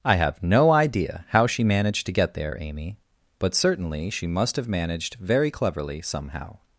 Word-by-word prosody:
"I - - +5
have - - -1
no 130 - +6
idea 125 - +1
how 110 +1 +5
she 120 0 0
managed 105 -1 +1
to - - -3
get - - +1
there, 75 +1 -6
Amy; 75 +5 -10 0.4
but 95 -1 -2
certainly 90 - 0
she 105 - -5
must 95 +8 -1
have 140 -5 -4
managed 85 -1 -4
very 130 +10 +1
cleverly 75 - -5
somehow. 75 -4 -8
95 Hz, 175 wpm, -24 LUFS, 80-115 Hz, 0.4 s, no